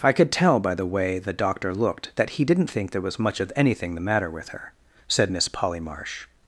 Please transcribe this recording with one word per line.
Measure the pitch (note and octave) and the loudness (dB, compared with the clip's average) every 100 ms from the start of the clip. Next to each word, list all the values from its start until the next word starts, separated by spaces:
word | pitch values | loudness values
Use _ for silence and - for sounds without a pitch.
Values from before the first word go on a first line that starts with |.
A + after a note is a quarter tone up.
"I | C3+ | 4
could | C3 E3 | 6 4
tell | - F3 B2 | 6 4 4
by | F#2+ | 2
the | F2+ | -2
way | F#2 F#2+ F#2 F#2 | -2 0 0 -2
the | F#2+ | -4
doctor | F2+ G2 - F#2+ | -2 -2 0 -4
looked | F#2+ A2 - - | 0 -2 -2 -8
that | - G#2+ | -2 -2
he | - | 0
didn't | C#3+ F3 | 2 2
think | F3 A2+ F#2+ | 2 -2 -2
there | G2+ | -4
was | F#2 - | -4 -2
much | G#2+ - | -2 0
of | F#2+ | -4
anything | - C#3 A2 F2 | 2 2 2 -4
the | E2 | -4
matter | F#2 G#2+ F2 | 0 0 0
with | D#2+ - | -6 -10
her," | - - _ _ _ _ | -14 -14 _ _ _ _
said | - G2+ | 0 2
Miss | F#2 - | 0 -4
Polly | - F#2 E2+ | -2 -2 -2
Marsh. | D#2+ D2 - - - _ | -8 -10 -12 -12 -16 _